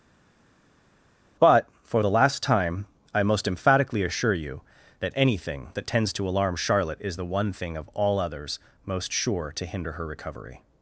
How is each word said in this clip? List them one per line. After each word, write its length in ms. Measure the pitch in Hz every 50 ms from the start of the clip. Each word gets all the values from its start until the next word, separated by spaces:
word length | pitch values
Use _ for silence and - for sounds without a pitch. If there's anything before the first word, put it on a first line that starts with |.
| _ _ _ _ _ _ _ _ _ _ _ _ _ _ _ _ _ _ _ _ _ _ _ _ _ _ _ _
But, 300 | 170 165 135 117 - _ _ _ _
for 180 | - - 113
the 100 | 107 101
last 320 | 98 113 127 139 - -
time, 440 | - - 123 101 90 85 85 95 104 _ _ _ _ _ -
I 80 | 107
most 240 | 101 104 107 101 -
emphatically 560 | 104 92 - - 139 135 135 135 - - 104
assure 320 | 92 85 - - - 117 101
you 280 | 85 78 71 67 - _ _ _ - - - _ _
that 120 | - 90 -
anything 540 | 135 135 135 113 90 - - 73 69 60 - -
that 140 | 104 - -
tends 240 | - 117 110 98 -
to 140 | - 98 92
alarm 280 | 90 98 98 95 87
Charlotte 460 | 85 - - 107 101 90 80 78 -
is 160 | - 98 85
the 80 | 90 90
one 280 | 87 90 98 104 104
thing 240 | 90 - 92 85 80
of 120 | 80 78 - _
all 240 | - 104 101 101 98
others 400 | 90 80 76 71 73 71 - - _ _ _ _ _
most 260 | - 95 92 - -
sure 400 | - - - 127 104 87 78 73 76
to 100 | - 92
hinder 280 | 85 - 95 82 80
her 120 | 78 82 82
recovery." 580 | 78 76 - - 80 73 67 50 58 65 - _ _ _ _